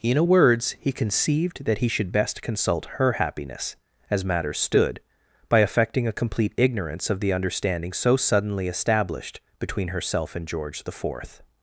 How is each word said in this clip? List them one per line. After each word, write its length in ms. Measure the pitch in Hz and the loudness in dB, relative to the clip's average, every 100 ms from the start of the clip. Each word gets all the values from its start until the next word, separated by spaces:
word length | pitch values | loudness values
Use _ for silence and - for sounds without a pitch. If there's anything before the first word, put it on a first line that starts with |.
In 140 | 117 135 | 0 2
a 60 | |
words, 540 | 170 185 139 120 - - | 4 6 6 4 -2 -4
he 120 | - | -4
conceived 720 | - 107 - - 147 175 - 143 | 0 -2 0 0 0 -2 -4 -2
that 140 | 107 | 0
he 80 | 120 | 0
should 240 | - 92 | 0 0
best 300 | 104 113 - | 0 0 -4
consult 440 | - 110 - 85 - - | -6 -2 0 0 -4 0
her 140 | 131 | 0
happiness, 640 | - 80 76 69 - - - _ _ _ | 2 -2 -2 -10 -8 -10 -10 _ _ _
as 140 | 101 | -2
matters 340 | 95 87 76 73 | 0 -2 -2 -4
stood, 420 | - - 76 62 _ _ _ _ _ | 2 4 2 -2 _ _ _ _ _
by 100 | 113 | 4
affecting 460 | 104 - 113 131 120 | 4 2 2 0 -2
a 60 | |
complete 400 | - 117 - 107 - | -2 -2 2 0 2
ignorance 540 | 131 117 82 76 - | 2 2 -4 -6 -4
of 100 | 98 | 0
the 120 | 101 | 0
understanding 600 | 92 92 - 95 87 87 | 0 -2 -2 -2 -2 -4
so 240 | - 123 131 | -2 2 2
suddenly 520 | - 104 104 98 92 | 4 2 2 -2 -2
established 720 | 90 - 110 95 69 - - _ _ | -2 2 2 2 -4 -8 -16 _ _
between 300 | 98 - 90 | -6 -4 -2
herself 480 | 90 - 87 80 87 | -4 -2 -2 -2 -6
and 100 | 82 | -6
George 380 | 80 76 - | -6 -6 -8
the 80 | - | -10
Fourth. 500 | - 80 62 - - - _ | -6 -6 -6 -12 -16 -20 _